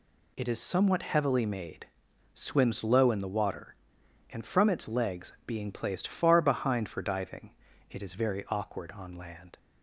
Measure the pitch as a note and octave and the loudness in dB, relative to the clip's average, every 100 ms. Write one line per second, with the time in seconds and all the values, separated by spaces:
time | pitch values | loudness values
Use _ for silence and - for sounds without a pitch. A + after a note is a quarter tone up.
0 | _ _ _ - B2 A2+ - F3 G3+ F#3 | _ _ _ -6 -2 -2 0 2 4 2
1 | - D3+ C#3+ B2+ G#2+ G2 E2+ - - _ | 2 0 4 2 2 -2 -6 -12 -20 _
2 | _ _ _ - - D3 B2 G#2+ A2 B2 | _ _ _ -10 0 4 4 2 4 6
3 | C3 G#2+ F#2+ G#2 G#2 E2 - - _ _ | 6 2 -2 0 0 -2 -12 -20 _ _
4 | _ _ _ A#2 - F3+ G#3 E3+ - A#2 | _ _ _ -12 -2 2 2 2 -2 0
5 | A2 F2+ - - - A2+ G#2 - G#2+ F#2+ | 0 -4 -10 -14 -6 -4 -4 -4 -4 -4
6 | - - E3 E3+ D3+ B2+ C#3 B2 G#2+ - | -6 0 4 6 4 2 0 0 -2 -4
7 | F#2+ F#2+ F#2+ G2 G#2+ _ - - _ - | -2 -2 -4 -10 -16 _ -20 -20 _ -8
8 | G2 F#2+ A2+ G2 - G#2 G2 - E2+ G2+ | -8 -2 -2 -2 -2 -4 -2 -8 -10 -10
9 | F#2 F2+ F2 E2 F2 - _ _ | -10 -10 -12 -14 -18 -20 _ _